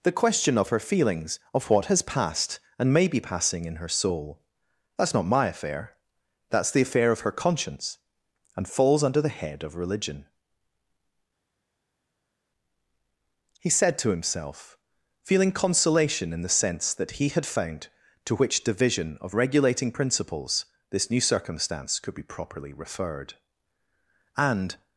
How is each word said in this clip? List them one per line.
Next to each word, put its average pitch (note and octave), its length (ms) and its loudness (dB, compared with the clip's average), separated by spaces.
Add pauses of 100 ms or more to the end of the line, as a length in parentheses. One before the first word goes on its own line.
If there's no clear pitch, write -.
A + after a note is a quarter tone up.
"The F3 80 4
question E3+ 460 2
of G2 120 2
her A2+ 100 2
feelings, G2 600 0 (140)
of - 160 -2
what G3+ 160 6
has F#3 160 2
passed - 580 -2 (200)
and C3 140 4
may F3 140 6
be C#3+ 120 0
passing F2 460 -2
in E2 100 -6
her E2 140 -8
soul, D2+ 520 -2 (560)
that's - 160 0
not G2 120 2
my A2 200 4
affair; D2 500 -6 (540)
that's G#2 220 2
the C#3 100 4
affair A#2+ 300 4
of A2 80 2
her G#2 120 -2
conscience, - 680 -4 (560)
and F#2 120 -4
falls C#3+ 360 4
under C#3+ 180 2
the D3+ 80 0
head D2+ 340 -8
of D#2 120 -8
religion," F2 500 -4 (3250)
he F3 100 -2
said - 280 2
to A#2 120 0
himself, E2 680 -6 (440)
feeling F#3+ 300 2
consolation D#3+ 800 2
in E2+ 80 -6
the F2+ 160 -2
sense E2+ 380 -2
that - 280 -4
he C#3+ 60 2
had D3 180 -2
found E2 420 -4 (360)
to - 100 0
which A2+ 300 2
division G2+ 560 0
of F#2 160 -6
regulating B2+ 560 2
principles F2 760 -4 (240)
this - 200 -2
new B2 100 2
circumstance D#2+ 800 -2
could - 160 -8
be D2 80 -10
properly C#2+ 500 -12
referred. D2+ 640 -8 (1000)
"And A2+ 420 0 (200)